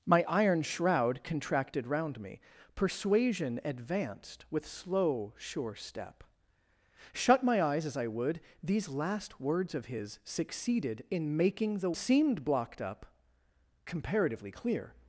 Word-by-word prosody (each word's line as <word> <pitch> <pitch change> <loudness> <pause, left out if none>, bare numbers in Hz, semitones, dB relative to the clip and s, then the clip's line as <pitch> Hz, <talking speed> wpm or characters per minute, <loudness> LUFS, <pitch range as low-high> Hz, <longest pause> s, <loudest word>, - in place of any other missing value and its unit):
My 170 0 +7
iron 190 -6 +4
shroud 145 -7 +2
contracted 145 -4 -1
round 145 -3 -2
me; 100 -3 -12 0.4
persuasion 195 - +2
advanced 145 +8 -5
with 155 -1 -3
slow 155 - -1
sure 110 -3 -6
step. 105 - -11 0.9
Shut 255 +2 +6
my 240 -5 +5
eyes 155 0 +2
as 150 - -5
I 120 - -1
would, 120 +9 -2 0.2
these 190 +1 0
last 190 +9 -4
words 165 +5 -1
of 125 -7 -5
his 110 -3 -7
succeeded 170 - -2
in 155 -5 -1
making 200 +4 +2
the 185 -2 0
seemed 270 -1 +4
blocked 130 -5 0
up, - - -7 0.8
comparatively 145 - -1
clear. 95 - -3
160 Hz, 125 wpm, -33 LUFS, 130-195 Hz, 0.9 s, My